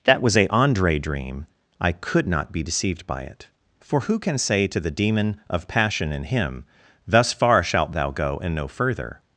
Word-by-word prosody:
that 130 - +7
was 120 -4 +3
a 100 -3 +6
andre 105 - +3
dream, 70 -1 -7 0.3
I - - +2
could - - -1
not - - -2
be 80 - -4
deceived 90 +2 -2
by 65 -3 -6
it; 65 - -16 0.3
for 145 -2 -1
who 215 +1 0
can 155 -10 -2
say 100 -5 +2
to 95 - -3
the 85 - -4
demon 105 +4 0
of 90 +1 -4
passion 105 -9 0
in 70 -1 -6
him, 65 -2 -3 0.4
thus - - +5
far - - +4
shalt - - 0
thou 70 0 -2
go 70 +1 -3
and 85 -3 -4
no 75 -3 -5
further? - - -4
90 Hz, 200 wpm, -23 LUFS, 70-105 Hz, 0.4 s, that